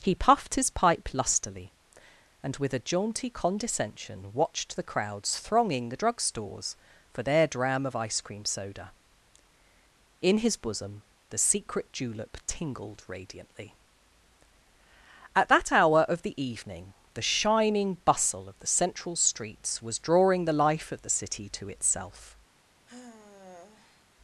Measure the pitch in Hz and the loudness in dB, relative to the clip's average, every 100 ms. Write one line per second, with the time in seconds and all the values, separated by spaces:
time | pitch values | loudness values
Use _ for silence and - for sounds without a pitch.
0 | - 175 - 277 - 277 262 - 180 165 | 0 4 6 6 4 -2 0 4 4 4
1 | - 131 127 - 107 95 90 _ _ - | -2 -2 0 0 -2 -12 -16 _ _ -20
2 | - - _ _ 143 131 139 127 - 175 | -20 -20 _ _ -8 -4 -2 -2 -2 -2
3 | 220 220 247 - 180 208 233 - 107 - | -2 -4 -8 -2 -2 0 -4 -4 -4 -6
4 | - 98 98 113 160 - - - - 131 | -14 -14 -8 0 0 0 -8 -8 -4 -4
5 | 104 104 - - - 220 226 131 120 127 | -4 -6 -6 -6 2 2 2 0 -4 -2
6 | 220 240 - - 101 - - - _ - | -2 0 -4 -4 -8 -8 -10 -12 _ -20
7 | _ - 117 156 156 123 127 135 135 117 | _ -6 2 4 4 2 0 0 -2 -4
8 | 113 - - 104 104 - 98 95 90 _ | -4 -6 -8 -8 -6 -6 -8 -12 -16 _
9 | _ _ _ _ _ _ _ _ _ _ | _ _ _ _ _ _ _ _ _ _
10 | _ _ 180 214 226 - 113 101 101 104 | _ _ 2 4 2 0 -6 -6 -10 -14
11 | _ _ _ 107 - 202 - - - - | _ _ _ -2 0 0 -2 -8 -6 -8
12 | 127 110 - - - - 160 113 107 101 | -6 -6 -10 -10 -8 -6 -6 -6 -10 -14
13 | - 92 92 90 - - 104 _ _ _ | -12 -12 -12 -16 -18 -16 -18 _ _ _
14 | _ _ _ _ _ _ _ _ _ - | _ _ _ _ _ _ _ _ _ -20
15 | - - - 190 - 285 - 214 165 156 | -20 -20 0 0 6 4 6 4 6 6
16 | - 170 - - 131 110 107 85 92 - | 4 0 -4 -4 -6 -6 -10 -12 -14 -20
17 | _ - - - 214 220 214 208 196 180 | _ -4 0 2 4 4 4 2 0 2
18 | - - - 92 95 - - - 180 - | 2 4 0 -2 -12 -8 -2 0 0 -2
19 | 180 170 - - 110 - - - 113 110 | -8 0 0 0 -10 -8 -8 -6 -6 -6
20 | - 170 190 185 165 151 147 156 - 127 | 4 6 6 4 2 4 4 2 -4 -10
21 | - - 104 - 101 - 101 - - 92 | -4 -4 -4 -8 -10 -10 -10 -4 -2 -2
22 | 90 - - - _ _ _ _ _ 247 | -6 -14 -20 -20 _ _ _ _ _ -20
23 | 247 220 208 196 190 175 190 214 _ _ | -18 -20 -20 -20 -20 -20 -20 -20 _ _
24 | _ _ | _ _